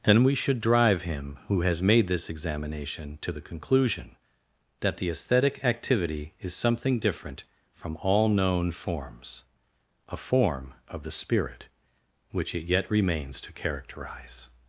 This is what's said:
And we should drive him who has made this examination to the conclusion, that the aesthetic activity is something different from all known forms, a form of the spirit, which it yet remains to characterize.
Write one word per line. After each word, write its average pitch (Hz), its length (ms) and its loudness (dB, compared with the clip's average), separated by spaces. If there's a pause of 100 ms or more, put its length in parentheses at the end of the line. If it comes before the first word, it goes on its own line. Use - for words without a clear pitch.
And 110 220 8
we 139 100 2
should 131 260 0
drive 113 420 4
him 71 340 -6 (100)
who 95 140 2
has 85 200 0
made 104 260 6
this 90 220 -2
examination 76 920 -6
to - 100 -4
the 76 100 -8
conclusion, 120 760 -2 (640)
that 95 180 -2
the 90 120 -2
aesthetic 127 540 0
activity 87 760 0
is 92 160 -6
something 120 440 0
different 87 460 -4 (280)
from 80 300 -8
all 104 260 4
known 92 440 2
forms, 67 720 -8 (640)
a 87 100 -6
form 73 560 0 (140)
of 78 160 -10
the 78 80 -6
spirit, - 560 -2 (640)
which 90 220 -4
it 85 120 -6
yet 90 260 0
remains 82 500 0
to - 120 -16
characterize. - 960 -8 (180)